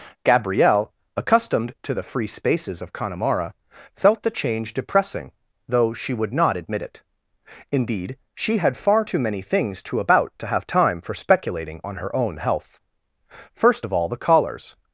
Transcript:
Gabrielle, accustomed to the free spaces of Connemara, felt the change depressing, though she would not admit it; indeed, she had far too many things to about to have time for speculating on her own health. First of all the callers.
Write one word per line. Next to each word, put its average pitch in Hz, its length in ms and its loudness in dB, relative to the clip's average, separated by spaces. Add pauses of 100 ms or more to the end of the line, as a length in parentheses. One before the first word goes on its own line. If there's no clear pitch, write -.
(240)
Gabrielle, 113 680 4 (240)
accustomed 123 680 2
to 135 100 -4
the 98 160 -4
free 113 200 -4
spaces 104 540 -4
of 87 120 -12
Connemara, 98 600 -4 (400)
felt - 280 4
the 226 80 0
change 113 420 -4
depressing, 117 640 -2 (340)
though 117 240 2
she 123 220 -6
would 107 180 -2
not 135 240 0
admit 90 260 -6
it; - 220 -14 (680)
indeed, 113 480 -2 (160)
she 214 260 -2
had 143 180 2
far 214 260 2
too 202 160 -4
many 107 240 -2
things 107 400 -2
to - 180 -4
about 98 380 2
to - 80 -8
have 107 220 -2
time 113 340 0
for - 140 -8
speculating 80 680 0
on 98 120 -8
her 90 200 -8
own 123 220 0
health. - 420 -4 (760)
First 226 320 2
of 95 80 -4
all 87 160 0
the 123 80 -4
callers. 120 580 0 (180)